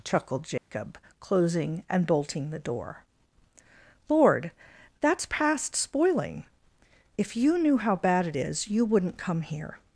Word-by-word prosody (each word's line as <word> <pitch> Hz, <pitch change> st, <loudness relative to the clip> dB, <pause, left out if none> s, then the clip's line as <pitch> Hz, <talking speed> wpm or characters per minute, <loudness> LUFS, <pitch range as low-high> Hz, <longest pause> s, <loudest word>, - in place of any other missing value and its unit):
chuckled -, -, -2 dB
Jacob, -, -, -8 dB, 0.2 s
closing 170 Hz, -2 st, 0 dB
and 180 Hz, -2 st, +1 dB
bolting 150 Hz, -2 st, -1 dB
the 160 Hz, +1 st, -8 dB
door." -, -, -8 dB, 1.0 s
Lord! 305 Hz, 0 st, +5 dB, 0.5 s
that's 305 Hz, +5 st, +2 dB
past 305 Hz, -3 st, 0 dB
spoiling. 345 Hz, +6 st, +1 dB, 0.7 s
If 205 Hz, +1 st, -3 dB
you 290 Hz, +9 st, +3 dB
knew 300 Hz, -5 st, +4 dB
how 215 Hz, -4 st, +1 dB
bad 180 Hz, 0 st, +2 dB
it 160 Hz, -3 st, -6 dB
is, 140 Hz, +8 st, -3 dB
you 225 Hz, +3 st, +2 dB
wouldn't 205 Hz, -6 st, +1 dB
come 170 Hz, -2 st, -3 dB
here." 155 Hz, -1 st, -10 dB
190 Hz, 135 wpm, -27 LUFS, 165-275 Hz, 1.0 s, Lord